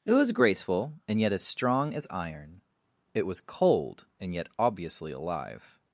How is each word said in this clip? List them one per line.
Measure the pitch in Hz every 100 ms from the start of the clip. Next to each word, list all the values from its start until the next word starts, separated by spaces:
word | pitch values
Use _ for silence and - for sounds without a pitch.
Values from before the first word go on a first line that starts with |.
It | -
was | 254 262
graceful | 170 117 95 - 92 135 151 -
and | 107
yet | 107
as | 98
strong | - - 123 131 151
as | 151 143
iron; | 95 85 78 73 90 _ _ _ _ _
it | 110
was | 95 90
cold, | - - 180 104 67 - _ _
and | 95
yet | 85 82 -
obviously | 120 95 82 - 80
alive. | 65 85 82 52 53 - _ _